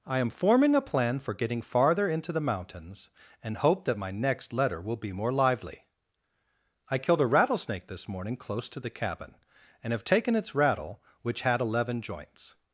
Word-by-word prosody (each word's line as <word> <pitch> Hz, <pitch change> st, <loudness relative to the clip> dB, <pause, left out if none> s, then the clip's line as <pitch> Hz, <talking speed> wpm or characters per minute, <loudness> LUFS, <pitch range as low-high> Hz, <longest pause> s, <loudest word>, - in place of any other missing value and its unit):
I 130 Hz, -1 st, -1 dB
am 125 Hz, -2 st, +1 dB
forming 250 Hz, -, +5 dB
a 280 Hz, -, +5 dB
plan 135 Hz, -, 0 dB
for 135 Hz, -, -5 dB
getting 120 Hz, 0 st, -3 dB
farther 145 Hz, -, +3 dB
into 160 Hz, +2 st, -3 dB
the 160 Hz, -, -1 dB
mountains, 95 Hz, -, -6 dB, 0.3 s
and 110 Hz, 0 st, -6 dB
hope 160 Hz, +6 st, +3 dB
that 115 Hz, -, 0 dB
my 95 Hz, -1 st, -6 dB
next 120 Hz, +4 st, -2 dB
letter 130 Hz, -9 st, 0 dB
will 110 Hz, +6 st, -5 dB
be 110 Hz, -3 st, -8 dB
more 110 Hz, +6 st, -2 dB
lively. 130 Hz, -3 st, 0 dB, 1.0 s
I 135 Hz, -, +1 dB
killed 150 Hz, +4 st, +3 dB
a -, -, +5 dB
rattlesnake 140 Hz, -, +2 dB
this 95 Hz, -2 st, -10 dB
morning 100 Hz, +5 st, -6 dB
close -, -, -7 dB
to -, -, -10 dB
the -, -, -7 dB
cabin, -, -, -7 dB, 0.5 s
and 115 Hz, -, -4 dB
have 115 Hz, -3 st, -3 dB
taken 225 Hz, +5 st, +3 dB
its 215 Hz, -10 st, -3 dB
rattle, 145 Hz, 0 st, +1 dB, 0.2 s
which 120 Hz, 0 st, -3 dB
had 125 Hz, -1 st, +2 dB
eleven 120 Hz, 0 st, -1 dB
joints. -, -, -12 dB
125 Hz, 190 wpm, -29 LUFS, 110-150 Hz, 1.0 s, forming